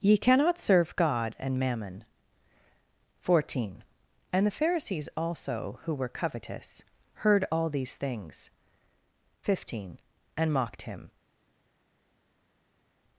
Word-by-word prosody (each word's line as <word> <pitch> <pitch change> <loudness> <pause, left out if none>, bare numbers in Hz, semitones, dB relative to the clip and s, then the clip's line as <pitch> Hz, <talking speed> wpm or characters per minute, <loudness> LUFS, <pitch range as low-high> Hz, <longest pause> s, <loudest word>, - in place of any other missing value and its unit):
Ye 210 +2 +7
cannot 275 +10 +5
serve 180 - +6
God 120 -10 +1
and 130 -1 -2
mammon. 110 -6 -3 1.1
Fourteen 145 - +1 0.5
And 190 +3 +4
the 205 - -3
Pharisees 300 - 0
also, 160 -8 -2
who 165 -1 -2
were 130 -4 -3
covetous, - - -3 0.4
heard 205 -2 +4
all 165 0 +1
these 135 -4 -1
things, 115 - -4 0.9
fifteen 110 - -2 0.4
and 160 -1 +1
mocked 130 -4 -1
him. - - -11
155 Hz, 100 wpm, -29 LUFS, 125-195 Hz, 1.1 s, Ye